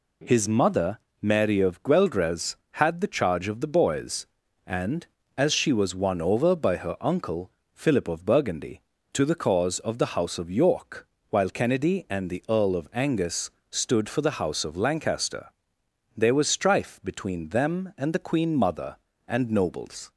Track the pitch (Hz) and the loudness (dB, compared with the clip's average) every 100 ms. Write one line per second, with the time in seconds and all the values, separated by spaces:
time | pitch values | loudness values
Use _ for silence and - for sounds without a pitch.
0 | _ _ - 120 101 110 180 170 85 107 | _ _ 2 2 4 4 4 2 -2 -4
1 | _ _ 104 107 107 98 95 87 - 160 | _ _ 0 2 4 4 2 0 2 4
2 | 196 110 82 85 - - _ - 156 170 | 4 2 -2 -2 -6 -10 _ 0 0 2
3 | 196 - 95 90 95 110 151 156 113 73 | -6 0 0 2 -2 -4 0 2 2 0
4 | 60 - - _ _ _ - 92 92 165 | -6 -10 -12 _ _ _ -6 -4 -2 -4
5 | - _ _ - 147 - 170 113 98 92 | -8 _ _ -2 0 2 0 2 0 0
6 | 95 90 82 110 170 180 110 87 87 85 | -2 0 0 2 2 2 0 0 -4 -4
7 | 127 175 - 85 92 _ _ _ 160 131 | -2 -2 -4 -8 -8 _ _ _ 2 2
8 | 85 85 90 131 123 78 62 - _ _ | 0 -6 2 2 2 -8 -10 -14 _ _
9 | _ - 139 165 120 90 90 - 117 117 | _ -2 0 0 2 2 2 -2 -6 -4
10 | 147 - 87 - 85 98 175 80 - - | -2 -2 -4 -4 -4 2 2 2 -6 -18
11 | _ _ _ 104 95 - 120 131 160 190 | _ _ _ 0 0 0 -2 0 0 -2
12 | - 98 90 90 - 110 101 90 78 117 | -4 -6 -4 -8 0 2 2 0 -4 -4
13 | 139 110 85 - - _ _ - - 113 | -2 0 -2 -4 -10 _ _ -8 0 0
14 | 107 - 147 - 82 73 78 80 123 156 | 2 -2 -2 -2 -4 -4 -6 -2 -2 0
15 | 120 78 - - - _ _ _ _ _ | -2 -2 -6 -8 -14 _ _ _ _ _
16 | _ - 110 135 143 - 190 190 - - | _ 0 2 2 0 0 2 2 0 -10
17 | 92 - 101 90 80 107 147 180 185 - | -10 -6 -6 -6 -2 0 0 -2 -8 -6
18 | 143 175 - 165 165 151 92 82 71 - | -4 -4 -2 0 2 2 0 0 -10 -12
19 | _ _ - 120 120 107 90 69 57 - | _ _ -4 -2 2 2 2 -2 -12 -14
20 | - | -18